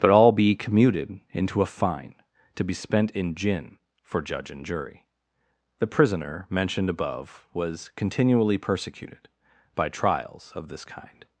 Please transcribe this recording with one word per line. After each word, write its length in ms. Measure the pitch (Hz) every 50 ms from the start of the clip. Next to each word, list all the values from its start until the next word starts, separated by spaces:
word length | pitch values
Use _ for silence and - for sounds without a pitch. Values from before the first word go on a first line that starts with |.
But 80 | - 95
all 220 | 101 107 113 120
be 240 | 107 101 104 104 104
commuted 640 | - - 120 101 107 120 127 98 82 71 - 95 - _ _
into 320 | - 101 98 92 - 98
a 60 | 98
fine 480 | - - - 107 92 80 69 65 - - _ _ _ _ _ _ _ _
to 80 | - 95
be 100 | 92 92
spent 380 | - - - - 107 107 107
in 240 | - 95 92 87 80
gin 420 | 87 98 104 98 82 69 - - _ _ _ _ _
for 180 | _ _ - 87
judge 300 | 73 - 73 69 69 71
and 160 | 76 69 71
jury. 400 | 90 87 80 67 57 - - _ _ _ _ _ _ _ _ _ _ _ _ _ _ _
The 80 | _ 117
prisoner 640 | 110 - - 151 113 101 85 76 71 76 87 95 _
mentioned 400 | 95 92 95 92 - 101 95 92
above 560 | 85 78 80 71 64 64 69 - - - _ _ _
was 380 | 87 85 82 82 80 - - _
continually 640 | - 104 95 - - 127 127 127 117 110 107 104
persecuted 720 | 98 - - 98 90 - - - - - - - _ _ - _ _ _ _ _ _ _ _ _
by 140 | - 80 76
trials 640 | - - - 101 85 71 60 - - - - - -
of 140 | 85 80 76
this 160 | 73 - -
kind. 420 | - - - - - _ _ - _ _ _